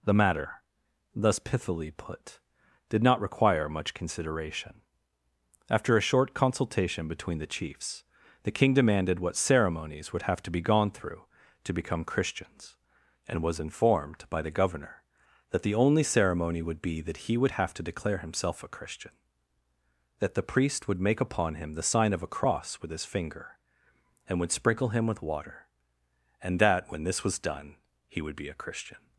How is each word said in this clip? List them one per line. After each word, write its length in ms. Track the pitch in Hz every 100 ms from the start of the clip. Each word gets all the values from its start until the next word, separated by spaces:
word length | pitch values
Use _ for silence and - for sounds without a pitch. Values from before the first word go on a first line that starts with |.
The 100 | -
matter, 500 | 104 101 76 67 - _ _ _ _ _
thus 240 | - 107 -
pithily 580 | - 123 - 82 78
put, 440 | - - - - - _ _ _ _ _
did 140 | 113
not 180 | 123 120
require 480 | 101 - 107 82 76
much 240 | 78 76
consideration. 880 | - 82 - 80 80 78 - - - _ _ _ _ _ _ _ _ _
After 260 | 110 -
a 120 | 113 -
short 260 | 127 135
consultation 760 | - 131 - - - 90 - 80
between 300 | 80 - 80
the 80 |
chiefs, 580 | 78 - 80 - - - _ _ - _
the 100 | -
king 220 | - 135
demanded 460 | 131 120 101 92 90
what 160 | 87
ceremonies 760 | - - 131 98 80 78 73 -
would 120 | 107
have 180 | - 92
to 100 | -
be 100 | 85
gone 280 | 85 107 104
through, 360 | - - - _ _ _ _
to 80 | -
become 300 | 87 - 82
Christians; 760 | 82 - 92 - - - - _ _ _ _ _ -
and 160 | 82
was 160 | 80 80
informed, 680 | 78 - 117 92 71 78 -
by 100 | 82
the 80 | 78
governor, 540 | 78 95 80 73 - _ _ _ _ _
that 100 | 90
the 140 | 104
only 260 | 104 135 156
ceremony 600 | 147 120 95 87 85 82
would 180 | 82 80
be 180 | 90 80
that 260 | 78 80 -
he 100 | 117
would 140 | 131
have 200 | - 95
to 80 | -
declare 340 | 82 - 104 98
himself 460 | 82 - 87 -
a 100 | -
Christian; 380 | - - - - _ _ _ _ _ _ _ _ _ _ _
that 140 | 98
the 160 | - -
priest 380 | 131 139 - -
would 140 | 92
make 180 | 98 110
upon 360 | - - 82 78
him 180 | 78
the 160 | 78 -
sign 240 | 117 110
of 80 | 90
a 60 | -
cross 520 | - - 82 - -
with 100 | 80
his 140 | 80
finger, 540 | - 101 80 - - _ _ _ _ _ _ _ -
and 100 | 90
would 120 | 85
sprinkle 360 | - 117 113 123
him 180 | 113 113
with 160 | 104
water; 460 | 78 76 - - _ _ _ _ _ _ _ _
and 160 | 92 90
that, 320 | 104 90 -
when 140 | 78
this 180 | 80 -
was 160 | 101 -
done, 380 | 80 73 73 73 _ _ _
he 140 | 85
would 140 | 76 73
be 120 | 71
a 60 |
Christian. 460 | 73 - - - - _